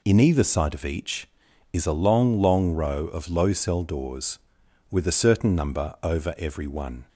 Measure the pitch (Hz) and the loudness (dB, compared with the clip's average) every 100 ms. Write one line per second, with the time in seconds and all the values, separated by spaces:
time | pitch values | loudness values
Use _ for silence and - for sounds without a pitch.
0 | 104 101 147 147 - - 76 67 73 78 | 6 6 6 4 2 0 0 -2 -6 -8
1 | - - - _ _ _ _ 87 82 78 | -8 -10 -12 _ _ _ _ -4 -2 0
2 | 98 113 123 110 95 92 90 80 76 71 | 2 4 4 4 4 4 2 0 -2 -4
3 | 82 82 82 85 95 95 - 87 82 76 | -4 -8 -4 0 0 0 -2 -4 -4 -6
4 | 65 65 - - _ _ _ _ _ 95 | -8 -8 -10 -12 _ _ _ _ _ -2
5 | 90 - 117 113 110 87 71 71 71 - | 0 2 2 4 2 0 -2 -4 -6 -6
6 | 82 82 80 - 78 - 71 73 69 62 | -4 -2 -4 -6 -8 -6 -8 -8 -10 -12
7 | - | -16